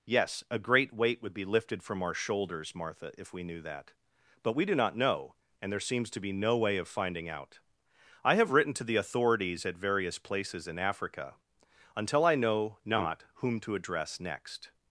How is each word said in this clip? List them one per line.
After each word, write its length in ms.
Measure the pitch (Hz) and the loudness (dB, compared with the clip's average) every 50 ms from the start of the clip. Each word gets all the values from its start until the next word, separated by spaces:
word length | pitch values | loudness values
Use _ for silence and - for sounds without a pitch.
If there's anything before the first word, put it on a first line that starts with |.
| _ | _
"Yes, 380 | - 117 120 90 - - - - _ | 2 2 2 2 2 -4 -12 -6 _
a 80 | 123 | -6
great 340 | 113 98 120 123 131 139 - | -4 2 4 4 4 4 2
weight 300 | 117 107 117 117 120 - | 0 2 2 2 2 0
would 120 | - 101 90 | -6 -10 -8
be 120 | 104 95 | -6 -4
lifted 380 | 95 104 110 110 - 113 90 - | 0 0 0 0 0 -8 -8 -4
from 180 | - 104 95 | -6 -4 -2
our 140 | 90 87 82 | -2 -2 -2
shoulders, 580 | - - - 107 101 98 85 87 80 80 - - | -4 -2 -2 0 -2 0 -2 -4 -8 -8 -10 -8
Martha, 380 | 87 82 80 80 - 85 76 - | -8 -8 -8 -8 -10 -12 -12 -12
if 160 | - 95 - - | -12 -16 -12 -10
we 100 | 90 87 | -8 -8
knew 180 | 85 85 85 | -8 -8 -8
that. 320 | 78 80 73 71 - - _ _ _ _ _ _ _ _ _ _ | -8 -8 -10 -10 -12 -16 _ _ _ _ _ _ _ _ _ _
But 140 | - 113 113 | -2 0 2
we 100 | 143 196 | 2 2
do 100 | 196 190 | 2 4
not 220 | 139 113 98 - | 4 4 2 2
know, 380 | 113 127 135 95 71 67 64 _ _ _ _ _ _ | 2 2 2 2 0 -4 -10 _ _ _ _ _ _
and 100 | 104 98 | -6 -4
there 80 | 104 98 | -4 -4
seems 300 | - - 127 120 117 110 | -2 -2 -2 -2 -2 -4
to 80 | - 113 | -6 -6
be 120 | 95 101 | -6 -4
no 260 | 95 98 104 110 120 | -4 0 2 2 4
way 200 | 117 110 104 101 | 4 4 2 2
of 100 | 92 82 | 0 -2
finding 420 | - - 104 95 92 87 85 82 82 | -4 -4 -4 -2 -2 -4 -6 -6 -6
out. 300 | 78 73 69 _ - - _ _ _ _ _ _ _ _ _ - - - - | -8 -8 -10 _ -20 -20 _ _ _ _ _ _ _ _ _ -20 -20 -2 2
I 120 | 127 160 | 4 4
have 160 | 214 226 165 | 4 4 6
written 220 | 131 151 160 147 127 | 6 4 4 4 -2
to 80 | - 117 | -6 -2
the 120 | 113 113 | 2 2
authorities 720 | 104 98 - - 123 120 117 117 104 98 90 87 85 - | 2 2 2 0 4 4 4 4 4 2 -2 -2 -4 -4
at 120 | 95 85 | -6 -6
various 420 | 85 95 98 98 98 92 87 - - | -2 -2 0 0 0 0 -2 -6 -8
places 480 | _ - 101 98 98 - - 87 78 | _ -4 -4 -4 -4 -4 -8 -8 -8
in 120 | 85 80 87 | -8 -4 -2
Africa 560 | 92 98 98 - 92 87 - - 67 69 - _ _ _ _ _ _ _ _ _ - - _ | -2 -2 -2 -2 -6 -8 -6 -8 -10 -10 -12 _ _ _ _ _ _ _ _ _ -20 -8 _
until 300 | 107 107 104 - 147 165 | -4 -2 2 2 4 6
I 100 | 170 160 | 6 4
know 420 | 135 117 113 110 107 107 110 107 _ _ | 4 4 2 4 2 0 -2 -6 _ _
not 400 | 107 110 107 90 80 82 - - _ _ | 0 2 2 2 0 -2 -6 -10 _ _
whom 240 | - - 127 117 110 | -2 -2 0 0 0
to 140 | - 113 104 | -2 -2 -4
address 440 | 95 85 - 90 80 78 - - - | -4 -2 -4 -4 -4 -4 -6 -8 -8
next." 520 | 87 87 71 - _ - - - - - _ _ _ _ | -6 -6 -6 -8 _ -14 -16 -14 -16 -20 _ _ _ _